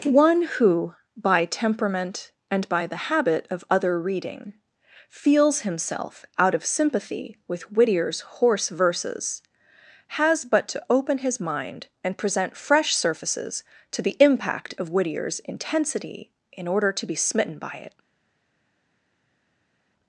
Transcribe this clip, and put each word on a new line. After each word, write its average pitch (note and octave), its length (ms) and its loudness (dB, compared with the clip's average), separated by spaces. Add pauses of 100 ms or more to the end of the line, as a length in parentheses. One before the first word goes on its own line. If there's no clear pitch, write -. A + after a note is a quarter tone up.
One D4+ 400 6 (140)
who E3+ 380 4 (200)
by F#3 300 2
temperament G3 840 -4 (180)
and F#3+ 180 0
by F3 200 -2
the - 240 -8
habit B3 400 2
of F3+ 180 -6
other F3+ 320 2
reading F#3 520 -6 (580)
feels D4 480 4
himself - 680 -6 (140)
out F#3 160 4
of A#3 100 -4
sympathy B3 720 -2 (100)
with - 240 -8
Whittier's G3+ 500 2
hoarse - 480 0
verses - 760 -2 (760)
has D#4 240 2
but A3+ 260 2
to - 200 -8
open C4+ 300 2
his B3+ 200 -4
mind D3 460 -6 (180)
and F#3 140 -4
present F#3+ 400 -2
fresh D4+ 380 2
surfaces - 680 -4 (280)
to - 100 -4
the - 180 -2
impact - 600 4
of E3+ 100 -6
Whittier's E3 520 -2
intensity - 880 -6 (200)
in F3 160 -10
order G3 240 2
to G3 140 -6
be E3 100 -6
smitten - 440 -2
by - 320 -12
it. - 20 -20 (2250)